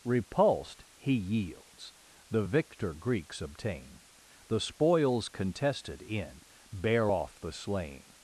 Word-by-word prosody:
Repulsed 120 Hz, -4 st, +3 dB
he 135 Hz, -, 0 dB
yields; 105 Hz, -5 st, -3 dB, 0.4 s
the 110 Hz, -1 st, +2 dB
victor 95 Hz, -, 0 dB
Greeks 105 Hz, -, -3 dB
obtain -, -, -8 dB, 0.5 s
The 110 Hz, -1 st, +1 dB
spoils 150 Hz, -, +4 dB
contested, 115 Hz, +9 st, -2 dB
in 105 Hz, -6 st, -7 dB, 0.3 s
bear 110 Hz, +1 st, +3 dB
off -, -, -1 dB
the -, -, -8 dB
slain. 85 Hz, -10 st, -6 dB
110 Hz, 110 wpm, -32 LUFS, 95-125 Hz, 0.5 s, spoils